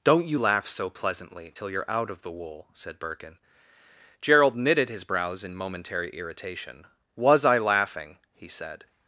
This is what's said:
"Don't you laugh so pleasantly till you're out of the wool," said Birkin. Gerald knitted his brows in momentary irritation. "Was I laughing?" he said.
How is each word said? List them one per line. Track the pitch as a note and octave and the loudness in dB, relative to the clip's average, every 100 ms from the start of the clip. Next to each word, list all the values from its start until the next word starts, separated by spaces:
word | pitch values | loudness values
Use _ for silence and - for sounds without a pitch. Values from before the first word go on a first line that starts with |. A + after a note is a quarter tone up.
"Don't | - E3 | 4 4
you | E3+ D3+ | 2 0
laugh | A2 G2+ - | 2 0 -2
so | - F#2+ | -8 -8
pleasantly | - G2 F2+ F2+ F2 E2 | -4 -6 -6 -12 -16 -18
till | - G2+ | -12 -8
you're | F#2+ - | -6 -4
out | A2+ G#2+ | -4 -6
of | F2+ | -10
the | F2+ | -12
wool," | E2+ E2 D#2 - | -10 -12 -14 -18
said | - F2 E2 | -16 -16 -10
Birkin. | E2 D#2+ D#2+ D#2+ _ _ _ _ _ _ _ _ | -10 -10 -16 _ _ _ _ _ _ _ _ _
Gerald | - D3+ C#3 A#2+ | 6 8 8 4
knitted | C3 D#3 B2 | 2 2 0
his | A2 | -4
brows | - F#2 F2+ F#2 | -4 -2 -2 -6
in | F#2+ F#2 | -10 -8
momentary | F#2+ F#2 F2 F#2 F2 | -8 -8 -6 -6 -6
irritation. | E2 E2+ E2 G2 F2 - B1+ - _ _ - | -8 -12 -10 -10 -10 -14 -18 -20 _ _ 0
"Was | B2 D3 C3+ | 6 6 6
I | B2 | 4
laughing?" | G#2+ G2+ G2+ D#2+ D2+ - _ | 4 4 2 -4 -14 -18 _
he | _ E2+ | _ -16
said. | - D#2+ D#2 - _ | -12 -12 -14 -20 _